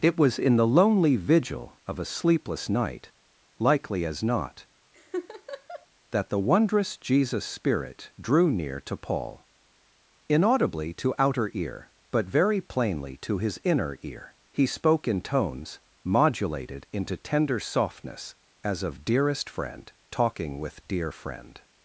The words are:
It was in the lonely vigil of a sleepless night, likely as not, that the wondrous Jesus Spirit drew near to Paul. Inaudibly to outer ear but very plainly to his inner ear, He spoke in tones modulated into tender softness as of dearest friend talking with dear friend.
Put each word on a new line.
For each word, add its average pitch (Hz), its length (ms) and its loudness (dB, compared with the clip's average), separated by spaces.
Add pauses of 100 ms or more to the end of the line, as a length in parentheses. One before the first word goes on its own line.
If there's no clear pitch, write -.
It 165 160 4
was 143 220 4
in 127 160 6
the 113 100 6
lonely 170 500 6
vigil 120 720 0
of 92 140 -4
a 87 60 -2
sleepless - 640 0
night, 98 420 -2 (480)
likely 113 440 2
as 78 200 -4
not, 110 420 -2 (1500)
that 101 180 -2
the 101 80 0
wondrous 196 580 2
Jesus 127 480 -2
Spirit - 760 -4
drew 160 320 2
near 73 300 -2
to - 140 -6
Paul. 60 480 -6 (840)
Inaudibly 147 680 2
to 131 240 -2
outer 127 360 2
ear 71 360 -6 (220)
but 110 140 2
very 180 340 2
plainly 80 560 -2
to 101 220 -4
his 101 260 -2
inner 101 380 0
ear, 78 320 -12 (180)
He 139 140 2
spoke 160 420 0
in 98 140 0
tones 78 580 -4 (240)
modulated 90 880 0
into 95 240 -4
tender 143 420 -2
softness - 760 -6 (260)
as 95 200 -2
of 73 240 -6
dearest 139 440 0
friend 60 420 -8 (200)
talking 80 480 -2
with - 260 -10
dear 85 240 -2
friend. 60 520 -12 (240)